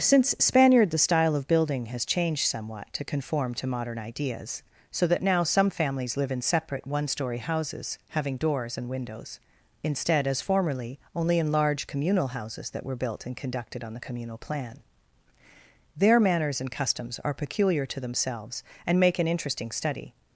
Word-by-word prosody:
Since 275 Hz, -1 st, +6 dB
Spaniard 255 Hz, -5 st, +8 dB
the 160 Hz, -, -1 dB
style 160 Hz, -1 st, +5 dB
of 140 Hz, -2 st, -3 dB
building 155 Hz, -7 st, +2 dB
has 120 Hz, +1 st, -3 dB
changed 170 Hz, -4 st, +1 dB
somewhat 110 Hz, -2 st, -5 dB
to 145 Hz, -, -4 dB
conform 140 Hz, -2 st, -2 dB
to 130 Hz, -, -4 dB
modern 120 Hz, -2 st, -4 dB
ideas, 115 Hz, +3 st, -6 dB, 0.3 s
so 180 Hz, -, +1 dB
that 175 Hz, 0 st, +2 dB
now 185 Hz, -2 st, +3 dB
some 195 Hz, +4 st, +4 dB
families 135 Hz, -8 st, -2 dB
live 140 Hz, -1 st, -1 dB
in 130 Hz, -1 st, -2 dB
separate 155 Hz, -2 st, -1 dB
one 145 Hz, +1 st, -2 dB
story 130 Hz, -3 st, -2 dB
houses 160 Hz, +4 st, -4 dB
having 140 Hz, -4 st, -2 dB
doors 130 Hz, -5 st, -2 dB
and 120 Hz, 0 st, -6 dB
windows, 125 Hz, -4 st, -8 dB, 0.4 s
instead, 150 Hz, 0 st, +1 dB
as 135 Hz, -1 st, 0 dB
formerly, 140 Hz, -10 st, -1 dB
only 170 Hz, 0 st, +1 dB
in 155 Hz, -2 st, +1 dB
large 150 Hz, -1 st, +2 dB
communal 155 Hz, +1 st, 0 dB
houses 120 Hz, -4 st, -7 dB
that -, -, -7 dB
were 135 Hz, 0 st, -5 dB
built 120 Hz, -2 st, -5 dB
and 125 Hz, -1 st, -7 dB
conducted 125 Hz, -2 st, -6 dB
on 110 Hz, -1 st, -9 dB
the 120 Hz, -, -9 dB
communal 120 Hz, -2 st, -8 dB
plan. 135 Hz, -6 st, -7 dB, 1.2 s
Their 220 Hz, +5 st, +7 dB
manners 170 Hz, -, +2 dB
and 130 Hz, 0 st, -5 dB
customs 125 Hz, -3 st, -2 dB
are 145 Hz, -1 st, -1 dB
peculiar 160 Hz, 0 st, 0 dB
to 135 Hz, -, -6 dB
themselves 120 Hz, -2 st, -3 dB, 0.2 s
and 175 Hz, +1 st, +4 dB
make 180 Hz, -1 st, +4 dB
an 170 Hz, -, +2 dB
interesting 145 Hz, -8 st, -2 dB
study. -, -, -4 dB
140 Hz, 175 wpm, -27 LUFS, 125-165 Hz, 1.2 s, Spaniard